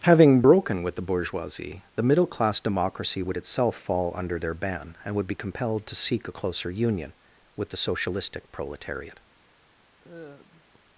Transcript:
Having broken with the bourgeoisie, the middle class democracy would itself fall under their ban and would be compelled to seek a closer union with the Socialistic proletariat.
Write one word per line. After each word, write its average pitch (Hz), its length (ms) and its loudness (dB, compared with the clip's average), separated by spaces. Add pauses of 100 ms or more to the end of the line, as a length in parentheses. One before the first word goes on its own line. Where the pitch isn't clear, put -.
Having 156 360 10
broken 127 420 6
with 87 140 -2
the - 60 -6
bourgeoisie, 85 800 -6 (140)
the 110 60 0
middle 151 240 4
class 110 340 0
democracy 95 600 -2
would 90 160 -4
itself 113 400 -2
fall 90 400 -2
under 87 220 -4
their 82 160 -4
ban 85 500 -8
and 104 120 -8
would 101 120 -2
be 101 60 -6
compelled 110 540 -6
to - 80 -12
seek - 320 -4
a 87 60 -12
closer - 360 -6
union 95 440 -2 (420)
with 104 160 -6
the - 60 -8
Socialistic - 720 -4
proletariat. 71 680 -10 (1800)